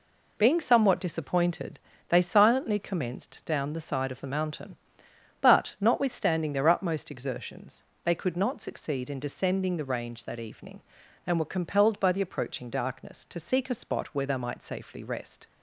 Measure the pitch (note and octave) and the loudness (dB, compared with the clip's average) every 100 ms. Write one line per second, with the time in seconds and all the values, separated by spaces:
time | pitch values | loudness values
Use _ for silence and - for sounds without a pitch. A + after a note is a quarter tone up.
0 | _ _ _ _ A3 E4 - A#3 G#3+ F3 | _ _ _ _ 4 4 4 6 6 2
1 | F3 - C#3+ F3+ F3 - - - _ _ | 0 -4 0 2 2 0 -8 -10 _ _
2 | _ F3 F3+ G#3+ G#3+ B3+ C#4 G#3 - F3+ | _ 2 4 6 6 4 0 -4 -2 -2
3 | B2 C3+ - - - D3+ C#3+ D#3+ - C3+ | -2 -6 -12 -14 -4 -2 -2 -4 -2 -2
4 | C3 B2+ B2+ D3 D#3 - - - _ _ | -2 -4 -4 -2 -2 -6 -14 -16 _ _
5 | _ _ _ _ C4 G3 - - G#3 - | _ _ _ _ 6 6 4 0 2 4
6 | C#4 - F3+ D#3+ D#3 C#3 D3 E3+ F#3 D#3+ | 0 0 0 2 0 4 4 4 2 -2
7 | - B2+ C3+ A#2+ - - - - _ _ | -6 -6 -6 -6 -8 -14 -16 -18 _ _
8 | - E3+ F#3 E3 G#3+ A#3+ - - - C3+ | -2 0 0 0 -2 -2 -10 -8 -4 -4
9 | B2+ C#3 C#3+ - F#3 F#3+ F#3 F3 C3+ B2 | -4 -4 -6 -2 0 0 0 -2 -2 -4
10 | A#2+ A#2+ - A#2+ A2+ - - - _ - | -4 -8 -8 -8 -8 -10 -14 -16 _ -20
11 | - _ - E3+ D#3 F#3 E3+ G3+ G#3 G#3 | -20 _ -2 0 0 -2 0 4 4 4
12 | F#3 F3+ F#3 - A#2+ - B2 C3+ B2 - | 0 0 -4 -4 -4 -6 -6 -4 -4 -6
13 | - - - E3+ - C4 B3+ B3 - B2 | -14 -14 -10 -10 -2 -2 -2 -8 -2 -4
14 | B2 C#3+ C#3 C3+ B2 - - C3 - - | -2 -4 -2 -2 -4 -8 -10 -10 -10 -12
15 | A2+ A#2+ - - - _ | -8 -8 -8 -18 -20 _